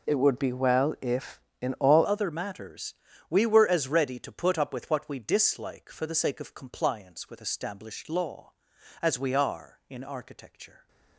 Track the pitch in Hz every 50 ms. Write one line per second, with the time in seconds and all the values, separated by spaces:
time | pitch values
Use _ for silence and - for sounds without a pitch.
0 | _ - 147 131 131 143 127 123 139 127 123 127 131 127 123 127 135 151 - -
1 | - 123 120 131 - - - _ _ _ _ _ 123 127 - _ 143 135 147 160
2 | - - 208 202 208 175 151 160 185 202 185 - 101 90 78 - - - - _
3 | _ _ - - _ _ 160 196 233 226 208 220 220 170 180 160 127 127 143 165
4 | 151 135 127 123 - - - - - 180 180 165 147 - - 123 - _ 156 143
5 | - - 147 127 107 - 180 214 - - - - 110 95 90 - _ - - -
6 | 120 120 165 - - 151 - - 143 - _ - 139 127 - - 165 143 120 107
7 | 95 92 87 - - _ 117 - 107 - - - - 110 104 98 107 110 - -
8 | - - 160 180 175 139 98 - - - _ _ _ _ _ _ - - - -
9 | - 165 - 123 135 131 127 139 143 120 87 82 78 69 - _ _ _ 131 123
10 | 131 - 143 127 123 - 127 - - - _ _ - - - - _ _ _ _
11 | _ _ _